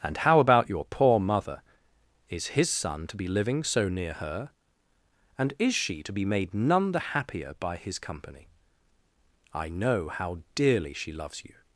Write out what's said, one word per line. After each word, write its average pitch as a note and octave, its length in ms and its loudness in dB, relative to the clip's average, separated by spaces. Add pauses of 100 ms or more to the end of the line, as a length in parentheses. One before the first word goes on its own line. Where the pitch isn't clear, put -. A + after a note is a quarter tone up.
"And D#2 140 -4
how D#3+ 220 6
about B2 300 6
your E2 160 -4
poor B2 340 4
mother? G2 420 -2 (680)
Is - 180 -6
his D#3+ 220 2
son D#2+ 380 -4
to - 100 -12
be G2 100 -4
living G#2 360 0
so G#2+ 260 0
near F2+ 240 -4
her, F2 380 -8 (880)
and C3+ 220 -2
is B3 160 2
she D#2+ 280 -4
to - 80 -10
be G2 140 -2
made G2 280 0
none E3+ 380 2
the F3 80 -2
happier E2 600 -6
by F2 180 -4
his - 220 -8
company? D2 500 -14 (1040)
I D#2+ 160 -4
know F#2+ 400 0
how F2+ 300 -6 (160)
dearly A2+ 380 2
she - 180 -8
loves D2+ 320 -10
you." - 100 -20 (220)